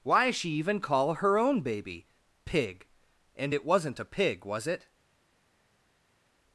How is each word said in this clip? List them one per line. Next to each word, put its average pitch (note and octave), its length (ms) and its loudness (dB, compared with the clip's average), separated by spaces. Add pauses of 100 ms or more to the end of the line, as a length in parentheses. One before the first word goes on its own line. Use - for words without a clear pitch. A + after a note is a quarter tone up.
Why, A3 280 4
she - 200 -4
even D#3+ 280 0
call C#3+ 360 0
her G3 220 2
own A#3+ 240 2
Baby G2+ 460 -6 (380)
"Pig!" G#2 440 -2 (460)
And C#3+ 200 -2
it C#3+ 120 -2
wasn't D#3 340 0
a A2 60 -8
Pig, C3 400 -2
was G#2+ 220 -4
it? F3 220 -6 (1700)